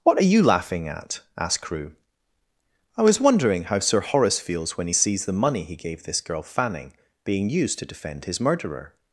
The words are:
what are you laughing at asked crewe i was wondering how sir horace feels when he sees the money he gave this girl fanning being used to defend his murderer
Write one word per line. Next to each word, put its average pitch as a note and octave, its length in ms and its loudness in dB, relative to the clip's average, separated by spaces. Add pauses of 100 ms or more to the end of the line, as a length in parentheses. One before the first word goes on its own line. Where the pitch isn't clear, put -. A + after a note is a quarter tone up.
what E4+ 140 6
are F#3 60 4
you G3 180 6
laughing F2+ 460 2
at - 340 -10 (160)
asked - 240 -4
crewe D2 340 -10 (1000)
i A#3 60 2
was G#3+ 160 6
wondering C3+ 460 4
how G2+ 140 0
sir - 220 2
horace B2+ 380 2
feels E2 380 -6
when F2 100 -4
he F2 60 -2
sees G2 340 0
the F#2+ 80 -2
money A2 300 0
he E2+ 120 -10
gave E2 280 -10
this - 180 -6
girl D#2+ 220 -6
fanning F2 500 -6 (320)
being G2+ 240 0
used D3 300 -2
to F2+ 60 -10
defend D2 400 -12
his F2+ 140 -6
murderer A#2 540 -4 (200)